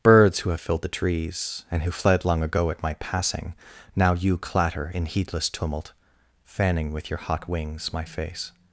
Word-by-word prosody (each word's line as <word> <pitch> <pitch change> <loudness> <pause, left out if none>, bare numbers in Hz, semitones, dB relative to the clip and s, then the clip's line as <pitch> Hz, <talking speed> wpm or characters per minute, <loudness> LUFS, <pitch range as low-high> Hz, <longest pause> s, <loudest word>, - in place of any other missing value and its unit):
Birds 110 -5 +10
who 95 - -2
have 85 - -2
filled - - -1
the - - -3
trees, 85 -3 -2
And 85 -2 -1
who 90 - -1
fled 95 +1 +3
long 85 -2 +3
ago 80 +1 +1
at - - -10
my 80 -1 -1
passing, - - -2 0.4
Now 90 -2 +6
you 90 +1 +1
clatter 85 -3 -1
in 90 -2 -2
heedless 90 +4 -1
tumult, 75 -2 -5 0.5
Fanning 85 -6 0
with 75 - -7
your - - -4
hot - - -4
wings 80 -1 -4
my 80 0 -4
face. 80 - -7
85 Hz, 185 wpm, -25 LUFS, 80-90 Hz, 0.5 s, Birds